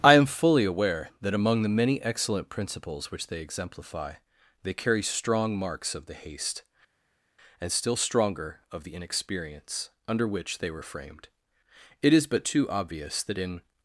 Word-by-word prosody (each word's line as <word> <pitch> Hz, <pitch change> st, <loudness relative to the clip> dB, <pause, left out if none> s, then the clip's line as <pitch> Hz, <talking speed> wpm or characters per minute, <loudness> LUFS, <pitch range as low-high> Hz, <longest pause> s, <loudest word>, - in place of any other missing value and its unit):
I 145 Hz, +1 st, +14 dB
am 145 Hz, -1 st, +10 dB
fully 145 Hz, -2 st, +5 dB
aware 100 Hz, +2 st, 0 dB
that 100 Hz, +1 st, -1 dB
among 110 Hz, +2 st, +3 dB
the 105 Hz, -, +1 dB
many 120 Hz, +6 st, +3 dB
excellent 115 Hz, 0 st, -1 dB
principles -, -, -7 dB
which -, -, -6 dB
they 85 Hz, -, -7 dB
exemplify, 80 Hz, -2 st, -8 dB, 0.5 s
they 95 Hz, -, -4 dB
carry 110 Hz, +1 st, +1 dB
strong 110 Hz, 0 st, +1 dB
marks 95 Hz, -5 st, -3 dB
of -, -, -11 dB
the -, -, -13 dB
haste, -, -, -5 dB, 1.0 s
and 85 Hz, -1 st, -3 dB
still 120 Hz, +1 st, +2 dB
stronger 100 Hz, -11 st, +1 dB
of -, -, -10 dB
the -, -, -13 dB
inexperience, 85 Hz, -3 st, -5 dB, 0.2 s
under 115 Hz, +1 st, +1 dB
which 100 Hz, -1 st, -4 dB
they 90 Hz, -, -3 dB
were 80 Hz, 0 st, -10 dB
framed. -, -, -13 dB, 0.7 s
It 145 Hz, +2 st, +7 dB
is 155 Hz, -2 st, +8 dB
but -, -, -1 dB
too 145 Hz, -3 st, +2 dB
obvious 80 Hz, -6 st, -3 dB
that 105 Hz, -3 st, -5 dB
in 90 Hz, -2 st, -5 dB
105 Hz, 165 wpm, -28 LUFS, 90-115 Hz, 1.0 s, I